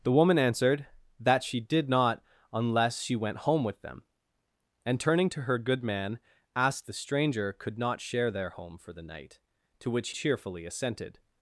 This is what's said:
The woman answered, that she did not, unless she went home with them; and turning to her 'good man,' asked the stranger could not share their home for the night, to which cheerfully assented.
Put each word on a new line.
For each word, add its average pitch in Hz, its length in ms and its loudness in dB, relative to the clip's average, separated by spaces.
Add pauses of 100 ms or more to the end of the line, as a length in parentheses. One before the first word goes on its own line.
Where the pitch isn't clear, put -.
The 135 80 2
woman 165 280 6
answered, 131 480 2 (320)
that 127 240 4
she - 160 -4
did 147 280 0
not, 127 360 4 (280)
unless 117 520 2
she 127 120 -2
went 107 240 -2
home 151 240 2
with 104 180 -4
them; - 220 -14 (800)
and 127 140 0
turning 175 300 2
to 151 120 -6
her 123 160 0
'good 123 260 0
man,' 104 360 -4 (360)
asked 131 320 0
the - 80 -12
stranger 131 600 -2
could 107 260 -8
not 120 220 -2
share 120 300 -2
their 95 200 -6
home 85 280 -14
for - 140 -18
the 82 100 -16
night, 80 380 -16 (400)
to 127 100 -4
which 117 200 -2
cheerfully 98 540 -4
assented. 107 540 -8 (220)